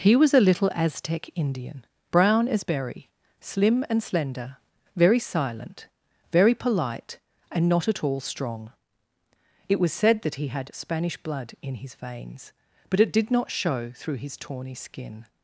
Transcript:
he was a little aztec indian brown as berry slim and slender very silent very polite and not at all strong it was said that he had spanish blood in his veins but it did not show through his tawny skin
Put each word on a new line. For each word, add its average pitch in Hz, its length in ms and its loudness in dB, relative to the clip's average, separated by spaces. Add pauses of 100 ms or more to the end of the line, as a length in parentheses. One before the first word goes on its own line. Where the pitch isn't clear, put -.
he 208 140 8
was 277 180 4
a 277 60 8
little 190 340 4
aztec 165 640 -4
indian 135 500 -6 (240)
brown 220 380 4
as 214 160 -2
berry 139 480 -6 (320)
slim 226 480 2
and 226 120 0
slender 135 580 -4 (380)
very 180 220 6
silent 127 720 -4 (440)
very 196 220 6
polite 185 640 -2 (340)
and 170 160 2
not 175 220 2
at - 140 -2
all 135 180 -2
strong 117 520 -8 (920)
it 196 140 0
was 175 140 2
said 220 300 2
that 151 120 -2
he 143 140 -4
had 131 260 -8
spanish 165 400 -4
blood 139 460 -8
in 135 140 -8
his 123 200 -12
veins 120 560 -12 (380)
but 185 100 2
it 196 140 4
did 220 180 0
not 240 180 0
show 123 460 -4
through 151 200 -6
his 123 200 -10
tawny 131 400 -10
skin 117 520 -14 (160)